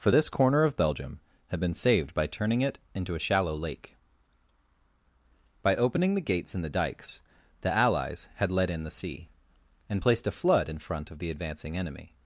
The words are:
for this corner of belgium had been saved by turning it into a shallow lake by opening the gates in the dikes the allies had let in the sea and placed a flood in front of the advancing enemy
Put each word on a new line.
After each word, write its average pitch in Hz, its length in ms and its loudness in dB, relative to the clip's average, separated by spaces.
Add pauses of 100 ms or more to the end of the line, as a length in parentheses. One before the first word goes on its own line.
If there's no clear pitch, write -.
for 104 100 4
this 147 200 4
corner 139 340 4
of 151 140 0
belgium 76 420 0 (280)
had 85 120 -4
been 87 140 0
saved 95 400 2
by 78 120 2
turning 110 360 -2
it 135 180 -4 (140)
into 90 220 -2
a 76 40 -4
shallow 95 340 0
lake 78 440 -8 (1600)
by 98 140 4
opening 160 380 2
the 196 80 0
gates 92 340 -2
in 90 60 -2
the 78 80 -2
dikes - 520 -4 (380)
the 90 160 0
allies 82 600 0
had 95 140 0
let 92 200 2
in 80 140 -4
the 78 80 -6
sea 80 360 -8 (640)
and 101 120 0
placed 120 280 2
a 101 40 0
flood 156 380 2
in 78 80 -6
front 76 320 -6
of 82 80 -12
the 82 140 -6
advancing 78 440 -6
enemy 82 380 -6 (120)